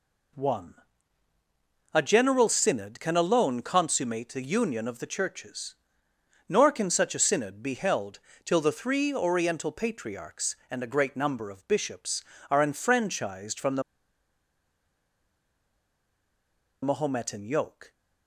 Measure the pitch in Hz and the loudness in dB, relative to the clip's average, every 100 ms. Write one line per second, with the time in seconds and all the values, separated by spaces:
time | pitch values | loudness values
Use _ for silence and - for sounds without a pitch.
0 | _ _ _ 135 135 110 87 - _ _ | _ _ _ -4 -2 -2 -6 -20 _ _
1 | _ _ _ _ _ _ _ _ _ 160 | _ _ _ _ _ _ _ _ _ 0
2 | 143 208 262 262 226 - 220 127 101 113 | 4 4 6 4 2 4 2 0 -6 -8
3 | 165 170 175 247 165 123 - 180 160 - | 0 2 4 4 2 -2 2 2 2 -2
4 | 127 113 120 135 131 214 214 113 113 120 | -2 -4 -6 -10 -2 0 0 -2 -4 -6
5 | 147 - 190 - 104 - - - _ _ | -10 -4 -6 -6 -16 -12 -14 -16 _ _
6 | _ _ _ _ - 180 294 - 190 - | _ _ _ _ 0 6 6 4 0 2
7 | 175 - - 180 101 101 131 123 190 143 | 0 2 2 2 -2 -6 -6 -2 0 0
8 | 101 - _ - - 170 151 143 247 277 | -2 -14 _ -20 0 2 2 0 -2 0
9 | 285 262 175 180 170 165 156 - 226 220 | 0 0 0 2 0 -2 -6 -4 -6 -4
10 | - 131 160 - - - _ 127 123 139 | -10 -10 -12 -6 -6 -6 _ -8 -2 0
11 | 135 127 143 123 104 95 - 208 - 95 | 0 0 -2 -2 -8 -12 0 0 0 -10
12 | - - - - - 143 151 143 - 247 | -8 -8 -8 -20 0 2 2 0 2 2
13 | 214 - 104 95 104 - 139 135 - _ | 2 -4 -6 -8 -10 -4 -2 -2 -6 _
14 | _ _ _ _ _ _ _ _ _ _ | _ _ _ _ _ _ _ _ _ _
15 | _ _ _ _ _ _ _ _ _ _ | _ _ _ _ _ _ _ _ _ _
16 | _ _ _ _ _ _ _ _ 135 127 | _ _ _ _ _ _ _ _ -2 0
17 | 147 127 - 107 104 147 - _ - _ | 0 -2 -4 -10 -4 -2 -2 _ -20 _
18 | _ _ | _ _